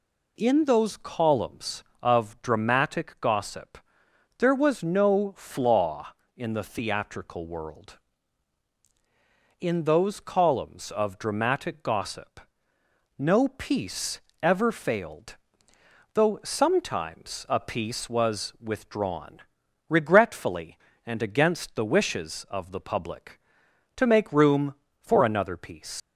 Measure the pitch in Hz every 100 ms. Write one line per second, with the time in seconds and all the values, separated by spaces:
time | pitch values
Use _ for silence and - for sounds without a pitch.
0 | _ _ _ - 226 285 285 226 220 -
1 | - - 160 135 87 - - - _ _
2 | 123 120 104 - - 110 110 127 147 180
3 | 156 - 123 104 - - - - _ _
4 | _ _ _ _ 247 269 294 247 165 190
5 | 202 196 202 - - - 123 110 85 76
6 | - _ _ - 117 110 98 - 110 101
7 | 101 104 85 87 82 85 78 78 - -
8 | _ _ _ _ _ _ _ _ _ _
9 | _ _ _ _ _ _ 175 170 156 160
10 | 196 202 - 190 175 120 78 87 - 104
11 | 104 95 113 104 113 139 175 151 - 107
12 | 90 - - - - _ _ _ _ _
13 | _ - 143 208 269 - - 240 95 -
14 | - - _ _ 160 185 233 - - 110
15 | 82 78 - - _ _ _ _ _ _
16 | _ - 220 202 - - 294 370 - 95
17 | 80 - - - - 135 - 127 107 120
18 | - 117 113 104 - _ 113 107 - 104
19 | 98 82 73 - - _ _ _ _ 165
20 | 143 196 226 - 113 87 82 _ _ _
21 | - 113 110 104 160 165 - - 107 170
22 | - 101 80 - - 98 90 92 - 104
23 | 85 80 - - _ _ _ _ _ -
24 | 247 220 214 147 151 143 143 - _ _
25 | - 226 117 107 92 87 - 82 - -
26 | _